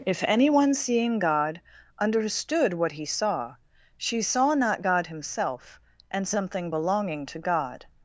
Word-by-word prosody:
"if 185 -2 -1
anyone 280 +5 +5
seeing 235 -4 +1
God, 155 -1 +1 0.4
understood 220 - +1
what 170 -2 -1
he 155 0 -9
saw, 205 +7 -2 0.4
she 230 -1 -1
saw 260 +8 +3
not 245 -7 +1
God 180 -3 +1
Himself, 150 -5 -6 0.3
and 195 -1 -2
something 190 -4 -3
belonging 165 -2 -2
to 160 - -10
God." 165 -6 -2
195 Hz, 135 wpm, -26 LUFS, 165-230 Hz, 0.4 s, anyone